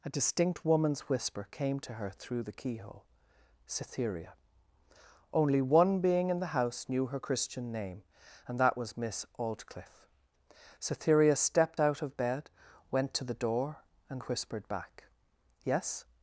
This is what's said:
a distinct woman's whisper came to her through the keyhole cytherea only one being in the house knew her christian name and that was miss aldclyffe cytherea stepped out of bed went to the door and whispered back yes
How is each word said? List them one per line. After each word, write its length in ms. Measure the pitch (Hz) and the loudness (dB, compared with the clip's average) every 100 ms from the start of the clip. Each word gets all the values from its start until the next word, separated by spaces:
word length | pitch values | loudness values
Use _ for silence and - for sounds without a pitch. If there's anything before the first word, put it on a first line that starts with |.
a 60 | 147 | -6
distinct 560 | 139 - - 175 175 | -2 -2 2 2 2
woman's 360 | 160 160 156 143 | 2 4 4 0
whisper 460 | - 131 - - 98 | 0 -2 -2 -8 -10
came 280 | - 139 139 | -4 -2 -2
to 120 | - | -6
her 160 | 113 101 | -8 -8
through 340 | - - 120 | -8 -6 -4
the 80 | 110 | -4
keyhole 540 | - 131 113 104 - _ _ _ _ _ _ - | -6 -8 -6 -10 -16 _ _ _ _ _ _ -10
cytherea 680 | - - - 117 87 80 - _ _ _ _ _ - - - _ | -10 -8 -2 -2 -2 -8 -18 _ _ _ _ _ -20 -20 -20 _
only 300 | 160 147 139 | 2 4 4
one 400 | 131 156 185 190 | 6 6 6 4
being 280 | 180 180 180 | 4 2 2
in 100 | 175 | 0
the 80 | 175 | 0
house 420 | 147 123 - - | 0 0 -2 -4
knew 180 | 131 131 | -2 0
her 120 | 135 | -4
christian 560 | - 127 - - 120 | -2 -2 -2 -6 -6
name 320 | 113 98 92 _ _ - - - | -6 -6 -10 _ _ -20 -18 -8
and 120 | 123 | 2
that 180 | 127 - | 2 2
was 200 | 113 - | -8 -4
miss 280 | 113 - - - | -6 -6 -12 -6
aldclyffe 680 | 117 110 - - - - _ _ _ _ _ - - - | -4 -4 -10 -16 -16 -20 _ _ _ _ _ -20 -20 -12
cytherea 560 | - 143 - 151 151 | -8 -2 4 6 6
stepped 460 | 139 - 170 160 - | 4 2 2 2 2
out 240 | 147 143 | 0 0
of 140 | 143 - | -6 -4
bed 340 | 123 131 - _ - - _ | -2 -2 -8 _ -20 -20 _
went 240 | 135 135 | -2 -2
to 100 | - | -4
the 100 | 127 | -6
door 500 | 120 120 117 139 151 _ _ _ | -2 0 0 -2 -8 _ _ _
and 120 | 131 | -10
whispered 420 | - 143 - 110 - | -4 -6 -4 -8 -6
back 360 | 98 - - - _ _ _ _ _ | -8 -8 -18 -20 _ _ _ _ _
yes 420 | - 147 - - - _ | -2 -2 -2 -10 -14 _